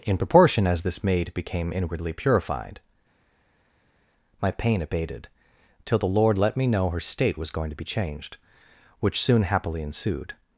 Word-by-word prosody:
In 100 -3 0
proportion 165 - +6
as 90 -2 +1
this 85 -1 -2
maid 90 -3 0
became 85 -1 -5
inwardly 85 -2 -4
purified, 80 - -1 1.6
my - - +2
pain 110 -6 -1
abated, 80 +1 -6 0.6
till - - +2
the - - -1
Lord 105 +2 +3
let 105 +3 +1
me 130 0 0
know 95 -6 +1
her 85 -1 -5
state - - 0
was - - -7
going 80 -1 -5
to 75 - -12
be - - -10
changed, 75 0 -6 0.6
which - - +2
soon 115 -3 +5
happily 85 -4 -2
ensued. 75 -1 -3
90 Hz, 160 wpm, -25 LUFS, 85-105 Hz, 1.6 s, proportion